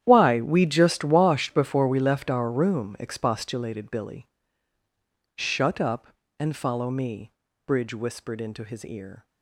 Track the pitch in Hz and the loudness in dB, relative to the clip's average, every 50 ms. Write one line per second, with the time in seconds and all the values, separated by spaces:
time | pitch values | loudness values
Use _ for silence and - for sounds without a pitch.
0 | _ 240 247 233 185 135 120 117 113 147 156 180 185 156 143 160 170 170 - - | _ 8 8 8 8 6 4 2 0 2 2 2 2 4 4 4 4 4 4 -2
1 | - 143 151 170 185 180 151 131 - - _ 156 139 - - 139 139 127 131 135 | 0 2 4 6 6 4 2 0 -2 -2 _ -2 0 2 2 0 2 2 2 2
2 | 131 135 139 139 - - 131 123 120 117 120 131 165 202 190 139 107 98 104 - | 2 0 0 0 -2 -4 -4 -2 -2 -2 0 0 0 0 0 -2 -4 -8 -10 -12
3 | - - - - - 127 110 - - - - 123 120 113 110 110 107 110 - 113 | -12 -12 -8 -2 -2 -2 -2 -2 -6 -8 -6 -6 -6 -6 -8 -8 -8 -6 -8 -8
4 | 101 - - - - _ _ _ _ _ _ _ _ _ _ _ _ _ _ _ | -6 -8 -12 -16 -18 _ _ _ _ _ _ _ _ _ _ _ _ _ _ _
5 | _ _ _ _ _ _ _ - - - - - 131 156 - - 180 120 110 - | _ _ _ _ _ _ _ -8 -6 -4 -2 0 0 0 0 0 -2 -2 -2 -4
6 | _ _ _ _ _ _ _ _ 147 156 143 - - 135 120 120 123 123 127 135 | _ _ _ _ _ _ _ _ -4 -4 -4 -2 -4 -4 -2 -2 -4 -4 -4 -4
7 | 131 120 113 101 - - _ _ _ _ _ _ _ - 131 127 120 113 117 107 | -4 -6 -8 -10 -14 -18 _ _ _ _ _ _ _ -2 0 0 0 -4 -6 -6
8 | 117 120 - - _ - 113 110 113 110 107 - 113 104 120 107 - - 117 104 | -6 -6 -6 -8 _ -10 -8 -6 -8 -10 -10 -12 -12 -12 -12 -14 -12 -12 -12 -12
9 | 95 95 95 110 _ _ _ _ | -12 -14 -18 -20 _ _ _ _